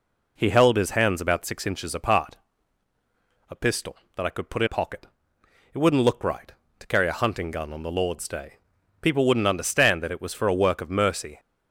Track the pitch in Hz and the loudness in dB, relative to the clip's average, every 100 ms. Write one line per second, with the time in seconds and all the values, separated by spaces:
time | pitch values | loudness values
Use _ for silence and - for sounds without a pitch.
0 | _ _ _ _ 104 110 123 107 92 113 | _ _ _ _ 2 6 6 4 0 0
1 | 113 87 87 87 - - - 92 85 82 | 0 0 0 -2 -2 -8 -8 -8 -8 -6
2 | - 101 71 - _ _ _ _ _ _ | 0 0 0 -18 _ _ _ _ _ _
3 | _ _ _ _ _ 87 120 - - - | _ _ _ _ _ -4 -4 -4 -10 -18
4 | _ - 90 - 92 117 113 - 85 - | _ -6 -6 -6 -8 -4 -2 -2 -6 -8
5 | - _ _ _ _ _ _ 135 160 143 | -18 _ _ _ _ _ _ 0 2 4
6 | 120 - 92 65 - _ _ _ - 107 | 2 2 -4 -6 -12 _ _ _ -2 0
7 | 87 - 117 98 85 80 78 78 82 87 | 0 0 -2 -2 -8 -6 -8 -8 -4 -2
8 | 90 82 - 80 67 _ _ _ _ _ | -2 -4 -8 -10 -12 _ _ _ _ _
9 | 160 139 127 120 101 90 - - 123 87 | -2 2 2 4 2 0 -2 2 4 2
10 | 82 87 87 - 107 92 95 87 80 98 | -4 -6 -8 -2 0 2 2 0 -4 0
11 | 101 - 76 76 _ _ _ | 0 0 -12 -18 _ _ _